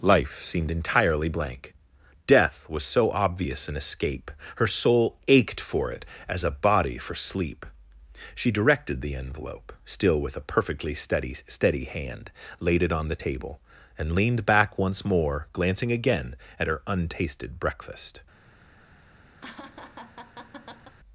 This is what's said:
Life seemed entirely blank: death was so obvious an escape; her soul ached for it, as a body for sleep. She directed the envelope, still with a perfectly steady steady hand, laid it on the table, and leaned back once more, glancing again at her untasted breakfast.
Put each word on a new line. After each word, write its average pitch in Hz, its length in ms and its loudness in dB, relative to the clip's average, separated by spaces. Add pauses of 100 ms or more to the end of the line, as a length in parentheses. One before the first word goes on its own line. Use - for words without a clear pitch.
Life 90 400 4
seemed 80 280 -2
entirely 82 580 2
blank: 73 460 -6 (500)
death 113 420 4
was 78 160 -4
so - 280 2
obvious 90 580 0
an 73 80 -6
escape; - 540 0 (240)
her 117 100 2
soul 117 600 4
ached 135 340 6
for 65 300 -2
it, - 140 -10 (220)
as - 160 0
a 87 60 2
body 76 480 2
for - 160 -8
sleep. - 540 -4 (680)
She - 160 0
directed 104 520 0
the 73 120 -6
envelope, 65 600 -10 (120)
still 85 340 2
with 71 160 -4
a - 120 -10
perfectly 78 480 -2
steady - 400 -2
steady - 480 0
hand, 60 480 -10 (280)
laid 87 220 2
it 87 100 0
on 80 180 -2
the - 120 -4
table, 67 400 -6 (380)
and 80 180 -2
leaned 110 300 2
back 104 340 4
once 95 260 0
more, 78 460 0
glancing 95 400 0
again 117 460 0 (240)
at 80 80 0
her 78 180 -2
untasted 85 720 -4
breakfast. - 640 -6 (3000)